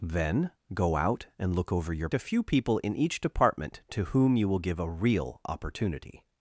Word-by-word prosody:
Then 90 - 0 0.2
go 85 -5 +1
out 75 - 0
and 90 -2 -1
look 90 +2 -2
over 85 -2 -1
your 80 0 -4
a - - +3
few 235 +1 0
people 130 - +2
in 105 0 -3
each 160 +3 +1
department - - +1
to - - -2
whom 130 -1 +4
you 105 -4 +3
will 95 -1 +2
give 90 0 -3
a 85 -1 -3
real 85 - 0
opportunity. - - -6
95 Hz, 195 wpm, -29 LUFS, 85-120 Hz, 0.2 s, whom